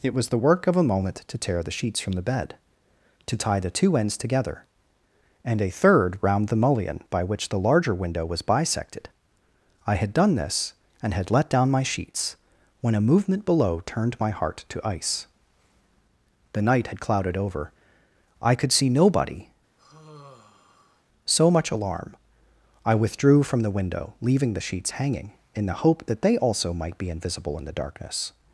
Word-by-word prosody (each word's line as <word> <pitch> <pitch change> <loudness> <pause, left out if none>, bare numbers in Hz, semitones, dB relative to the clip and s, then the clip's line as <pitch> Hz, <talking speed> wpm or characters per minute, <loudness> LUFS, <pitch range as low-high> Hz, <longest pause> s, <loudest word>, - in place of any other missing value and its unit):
It 130 -2 -1
was 125 -2 0
the 120 - +1
work 165 +9 +4
of 180 -1 +3
a 180 - +5
moment 95 - -1
to - - -8
tear 85 -1 -3
the - - -8
sheets 115 -4 -2
from 95 - -4
the 90 -1 -4
bed, - - -3 0.7
to 120 - -3
tie 105 -2 0
the 95 -1 -4
two 190 - +3
ends 105 -4 0
together 130 0 -3 0.8
and 115 -3 -1
a 100 -3 -1
third 100 - +5
round 100 +1 +1
the - - 0
mullion 115 -4 +1
by 90 -1 -1
which 100 +3 -4
the 105 - -2
larger 135 - +3
window 85 -2 -4
was 80 0 -5
bisected. - - -1 0.8
I 105 - +2
had 105 0 -3
done 180 - +5
this, - - -2 0.3
and - - -3
had 95 -1 -4
let 155 - +3
down 130 0 +3
my 130 -1 +3
sheets, 130 - -3 0.5
when 115 -2 +1
a 105 - +1
movement 190 - +3
below 145 - +2
turned 120 +1 -3
my 110 -2 0
heart 100 - -5
to - - -7
ice. - - -2 1.3
The 105 - -2
night 120 +2 +3
had - - -11
clouded 95 -4 -1
over. 95 -7 -5 0.7
I 120 - +4
could 125 +2 -1
see 135 +2 +6
nobody; 165 +11 +3 1.8
so 165 +2 +6
much 165 -1 +2
alarm. 100 -4 -5 0.7
I 110 0 +4
withdrew 125 +7 +5
from 130 -4 -1
the 105 -1 -2
window, 90 -3 -5
leaving 125 0 +1
the - - -5
sheets 95 +1 -4
hanging, 125 -7 -4 0.2
in 105 -1 -3
the 90 -2 -5
hope 160 0 +3
that - - -4
they 210 +5 +4
also 105 - 0
might 85 +1 -8
be 95 - -6
invisible 85 -3 -6
in - - -11
the - - -11
darkness. - - -6
110 Hz, 180 wpm, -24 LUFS, 95-135 Hz, 1.8 s, see